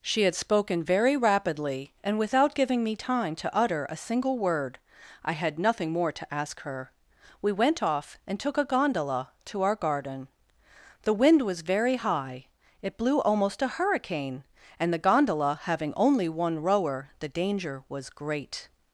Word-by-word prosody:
She 215 - +2
had 185 -3 +4
spoken 200 -2 +1
very 215 - +3
rapidly, 155 - 0
and 205 +1 0
without 265 +7 +3
giving 255 -4 +2
me 220 0 -2
time 235 -9 -2
to - - -5
utter 185 - +1
a 160 - -8
single 250 +7 -1
word; 155 - -1 0.5
I - - 0
had 160 0 -3
nothing 190 -6 +1
more 170 -1 0
to 145 - -9
ask 145 0 -5
her. 130 -2 -9 0.5
We 205 +1 +2
went 245 - +2
off, 150 -1 -2
and 195 +1 -5
took 285 +1 -3
a 290 - +4
gondola 165 - 0
to 195 - -6
our 200 +3 +3
garden. 140 -6 -4 0.7
The 215 - +2
wind 280 +8 +7
was 185 -7 -3
very 215 +10 +1
high, 135 - -3 0.4
it 195 - -6
blew 260 +5 +2
almost 210 0 +1
a 260 - 0
hurricane, 150 - -2 0.3
and 170 +1 +1
the 165 - -3
gondola 150 - +4
having 160 -4 -2
only 260 -11 +4
one 165 -1 -2
rower 155 -8 0
the 155 - -6
danger 170 -4 -3
was 135 -1 -9
great. 145 -2 -7
180 Hz, 170 wpm, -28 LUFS, 150-230 Hz, 0.7 s, wind